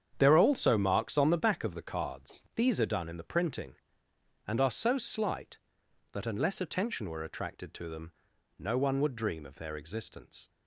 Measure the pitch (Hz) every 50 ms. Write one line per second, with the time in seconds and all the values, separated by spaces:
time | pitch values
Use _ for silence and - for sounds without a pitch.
0 | _ _ - - 135 139 151 160 196 277 277 - - 143 117 104 98 95 92 104
1 | 117 - - 151 139 151 170 165 - 220 190 - - 104 80 85 - - - 90
2 | 80 69 65 67 - - - - _ - _ - 233 262 214 123 113 85 107 95
3 | 82 82 85 85 - _ - 170 180 156 - - 71 67 - _ _ _ _ _
4 | _ _ _ _ _ _ _ _ _ - 110 113 135 127 - - - 233 269 269
5 | - - - - 214 180 92 65 - _ - _ _ _ _ _ _ _ _ _
6 | _ _ _ 104 - 117 104 104 135 190 - - 185 - - 180 202 240 220 -
7 | 110 87 80 80 80 80 - - 98 85 - - 92 85 - - 87 82 80 80
8 | 80 82 _ _ _ _ _ _ _ _ _ - 78 95 117 131 139 139 135 135
9 | 143 147 123 107 110 101 85 80 73 69 65 - 82 78 76 76 76 80 95 113
10 | - - - 82 - - - - - _ _ _ _